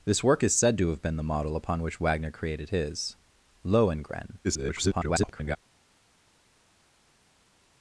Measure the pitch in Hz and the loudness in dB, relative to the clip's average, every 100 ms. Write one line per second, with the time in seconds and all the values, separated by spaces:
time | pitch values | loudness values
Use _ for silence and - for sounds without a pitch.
0 | - 104 123 151 113 - 120 - 87 76 | 0 2 4 4 4 4 4 4 2 0
1 | 82 80 78 76 76 78 - 85 82 - | -2 -2 -2 -2 -2 -4 -2 -2 -2 0
2 | 80 78 78 - 82 76 78 92 73 - | 0 0 -4 -6 -6 -6 -2 -2 -2 -6
3 | - - _ _ _ _ 87 110 104 78 | -10 -10 _ _ _ _ 2 4 4 2
4 | 73 - - - - - 67 - - - | -6 -10 -10 -4 -4 -2 -4 0 0 0
5 | 80 85 107 - 76 73 _ _ _ _ | 0 0 0 -4 -6 -6 _ _ _ _
6 | _ _ _ _ _ _ _ _ _ _ | _ _ _ _ _ _ _ _ _ _
7 | _ _ _ _ _ _ _ _ | _ _ _ _ _ _ _ _